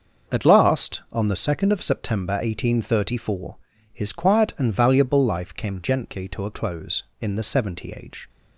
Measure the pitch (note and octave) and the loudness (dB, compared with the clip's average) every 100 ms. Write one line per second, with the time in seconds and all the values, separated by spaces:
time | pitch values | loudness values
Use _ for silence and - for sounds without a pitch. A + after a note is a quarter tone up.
0 | _ _ _ A#2 D3 G#3 A2+ D#3 - - | _ _ _ 2 6 8 6 2 -2 -6
1 | - A#2 G#2+ G2 - - G2 G#2 - C3 | -8 -2 0 0 0 0 0 0 0 -2
2 | - G#2+ F#2 G2 A#2 G#2+ A#2+ A#2+ - A2 | 0 -2 0 -2 -2 -2 0 0 0 0
3 | G2+ A#2+ - F#2+ D2 - _ _ _ - | 0 -4 -4 -4 -6 -14 _ _ _ -4
4 | G#2+ - F#3 A3 A3 - B2 G#2 B2 C3+ | -4 0 2 4 2 0 0 2 4 4
5 | C3 C#3+ B2+ F2 F#2 - G#2 F#2+ E2+ C3 | 4 2 2 0 -6 -6 -6 -4 -2 -4
6 | - G2 F#2+ - G2+ - G2+ E2+ F#2+ - | -4 -8 -6 -6 -6 -4 -6 -6 -6 -8
7 | - _ A2 G2+ G#2+ C3+ G#2+ F2 - - | -8 _ -4 -2 0 0 -2 -6 -10 -12
8 | - - - _ _ | -14 -16 -18 _ _